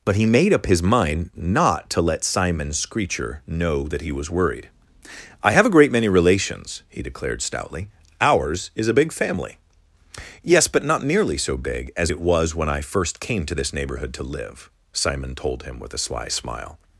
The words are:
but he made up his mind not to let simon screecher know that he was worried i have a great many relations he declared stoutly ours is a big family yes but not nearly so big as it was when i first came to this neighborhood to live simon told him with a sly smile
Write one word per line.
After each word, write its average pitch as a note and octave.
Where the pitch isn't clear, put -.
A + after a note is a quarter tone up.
but G2+
he G#2+
made B2+
up D#3
his F2
mind E2+
not F#2
to F2+
let E2
simon E2
screecher D2
know D#2+
that C#2+
he D2+
was C#2+
worried E2
i G#2
have F#3+
a G3+
great D3
many A2+
relations F2+
he -
declared -
stoutly D#2+
ours F2+
is A2
a A2+
big D#3
family -
yes E3+
but -
not D3
nearly C#3+
so C#2+
big B1+
as E2+
it D2
was E2+
when D#2+
i D2
first -
came F#2
to F2
this C#2
neighborhood C#2
to -
live C2
simon C2+
told B1+
him B1+
with -
a -
sly A1+
smile -